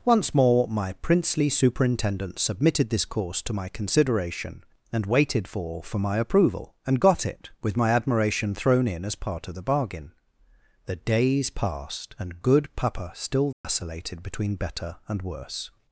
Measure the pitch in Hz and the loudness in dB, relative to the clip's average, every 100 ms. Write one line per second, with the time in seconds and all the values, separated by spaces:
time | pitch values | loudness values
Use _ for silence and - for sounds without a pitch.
0 | - 226 - 143 127 120 117 107 95 95 | 6 4 4 4 6 6 4 -2 -4 -6
1 | - 175 170 - 147 - 127 - 127 120 | 2 2 2 0 0 4 2 4 0 2
2 | 104 98 95 - - 95 151 156 113 110 | -2 -2 -6 -4 -4 2 2 2 0 0
3 | - - 90 - - 104 92 - 104 - | -2 -4 -4 -6 -4 -4 -6 -6 0 2
4 | 135 110 87 - 90 82 - _ _ 117 | 4 0 -2 -6 -10 -12 -18 _ _ -4
5 | 98 123 147 113 92 101 82 82 - 101 | 2 2 2 0 -2 -6 -6 -8 -6 -4
6 | 98 104 117 196 160 90 - _ - 131 | 0 -2 2 4 4 0 -12 _ -2 4
7 | 190 180 - - - - 107 104 113 120 | 4 4 -4 -8 -18 -6 -4 0 2 2
8 | 123 117 107 - 104 98 135 127 123 85 | 2 2 2 0 -4 0 2 4 2 -2
9 | 98 - - 85 - 87 90 143 113 82 | -6 -6 -6 -6 -8 -8 -2 -2 -2 -8
10 | 76 _ _ _ _ _ _ _ - 90 | -12 _ _ _ _ _ _ _ -8 -6
11 | - 113 131 139 131 - 104 73 69 - | 0 2 4 2 -2 -2 -4 -4 -10 -12
12 | - - 90 87 123 143 143 - 123 - | -14 -10 -10 -2 4 4 4 -4 -2 -2
13 | 90 - - 131 143 131 - - 85 82 | -8 -10 -2 0 0 -4 -6 -6 -4 -8
14 | - 85 92 - 104 98 85 - 85 85 | -8 -10 -10 -4 -2 -2 -4 -6 -10 -10
15 | - 104 92 73 67 - - _ _ | -6 -4 -4 -8 -10 -12 -12 _ _